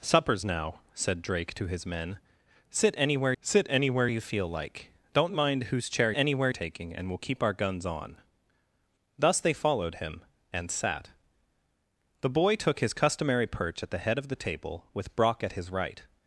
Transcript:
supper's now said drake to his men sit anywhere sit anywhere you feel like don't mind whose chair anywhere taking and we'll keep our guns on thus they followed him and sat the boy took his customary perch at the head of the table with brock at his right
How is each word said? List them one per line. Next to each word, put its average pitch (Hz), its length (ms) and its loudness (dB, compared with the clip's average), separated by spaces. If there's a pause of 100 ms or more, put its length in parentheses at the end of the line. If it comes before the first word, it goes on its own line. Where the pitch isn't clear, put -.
supper's 117 420 4
now 82 360 -2 (160)
said 90 260 0
drake 85 320 -2
to 101 140 -4
his 87 180 -4
men 87 320 -4 (540)
sit - 260 2
anywhere 135 440 4
sit - 280 4
anywhere 127 400 4
you 113 100 0
feel 98 300 -2
like 80 420 -8 (220)
don't 170 200 4
mind 143 320 2
whose - 240 -2
chair 113 260 2
anywhere 135 380 2
taking 85 440 -6
and 90 140 -6
we'll 90 180 -6
keep - 160 -4
our 107 120 2
guns 92 320 -2
on 82 320 -6 (1000)
thus 175 220 4
they 160 140 2
followed 104 420 0
him 80 300 -10 (260)
and 87 200 -6
sat - 400 -4 (1080)
the 135 80 0
boy 175 260 4
took - 240 0
his 117 140 0
customary 135 520 2
perch - 380 -6
at - 80 -8
the 87 120 -4
head 113 140 0
of 139 100 -8
the - 80 -4
table 80 560 -6
with - 240 -6
brock 113 280 2
at 101 80 -2
his 90 180 -8
right 92 320 -4 (240)